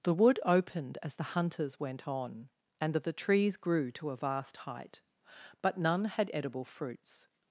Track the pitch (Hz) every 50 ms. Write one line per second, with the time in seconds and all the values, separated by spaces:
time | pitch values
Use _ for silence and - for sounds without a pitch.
0 | - 180 170 170 220 247 262 427 - - 175 185 180 - - 175 139 127 139 -
1 | - 151 - - 156 - - 175 170 170 - - 156 139 - _ 151 131 131 131
2 | - 147 135 135 127 120 113 113 123 - _ _ _ _ _ _ 156 160 156 156
3 | - 165 156 - - - 196 202 202 208 185 - - 175 170 160 139 123 123 -
4 | 151 147 131 123 147 139 135 135 135 - - - - 139 120 123 131 - - -
5 | _ _ _ _ _ - - - - - - _ - 190 - 190 165 160 170 185
6 | 208 214 - - 208 190 - 151 139 139 120 131 131 - - - 151 127 120 _
7 | _ - - - - _ _ _ _ _